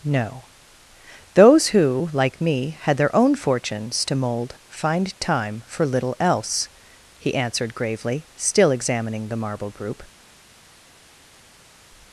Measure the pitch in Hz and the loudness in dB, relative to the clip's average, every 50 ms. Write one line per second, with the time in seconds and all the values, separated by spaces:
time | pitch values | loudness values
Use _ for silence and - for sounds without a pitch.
0 | - 147 143 131 113 101 - 127 - - - - - - - - - - - - | -2 0 -2 -2 -2 -4 -8 -14 -20 -20 -20 -20 -20 -20 -20 -20 -20 -20 -20 -20
1 | - - - - - - - 180 196 233 294 320 - - - 208 160 135 127 131 | -20 -20 -20 -20 -20 2 8 10 10 10 10 8 4 2 2 4 4 4 2 0
2 | 165 170 147 135 131 131 - - 165 165 147 127 127 151 156 - - 160 147 127 | -4 -2 0 0 0 0 0 -2 -2 0 0 -2 -4 -6 -10 -6 -2 -2 2 2
3 | 147 - - 214 240 277 294 - - 147 131 120 - - 107 107 107 120 - - | 2 2 4 4 4 4 2 0 0 -2 -2 -2 -2 -6 -8 -8 -8 -6 -6 -6
4 | - - 139 135 131 123 120 117 120 123 - - - - - - - 156 160 180 | -4 -2 -2 -2 -2 -2 -2 -4 -6 -8 -12 -20 -20 -20 -10 -4 -2 -2 0 0
5 | 190 185 - _ - - 165 127 107 107 107 113 - - - - 165 139 127 127 | -2 -4 -6 _ -4 -2 -2 -2 -2 -4 -8 -10 -12 -14 -4 -2 -2 0 0 -2
6 | 120 127 127 - 170 180 147 107 107 - - - - - - - - - - - | -2 -4 -4 -2 0 0 0 0 -2 -6 -6 -6 -6 -8 -12 -20 -20 -20 -20 -20
7 | - - - - - 143 - 135 127 117 - - 123 113 - - 123 110 113 110 | -20 -20 -20 -8 -6 -4 -2 -2 -4 -4 -4 -6 -6 -6 -6 -6 -6 -6 -6 -6
8 | - 117 123 156 - - - - - - - 208 196 151 131 123 117 - 123 117 | -6 -6 -6 -6 -8 -14 -16 -6 -6 0 2 4 4 4 4 0 -2 -2 -2 -2
9 | 113 113 110 107 110 107 117 113 110 107 104 101 104 104 101 - 104 104 127 - | -4 -6 -6 -8 -6 -6 -6 -6 -6 -6 -8 -8 -10 -12 -10 -10 -10 -10 -10 -10
10 | - - - - - - - - - - - - - - - - - - - - | -14 -20 -20 -20 -20 -20 -20 -20 -20 -20 -20 -20 -20 -20 -20 -20 -20 -20 -20 -20
11 | - - - - - - - - - - - - - - - - - - - - | -20 -20 -20 -20 -20 -20 -20 -20 -20 -20 -20 -20 -20 -20 -20 -20 -20 -20 -20 -20
12 | - - | -20 -20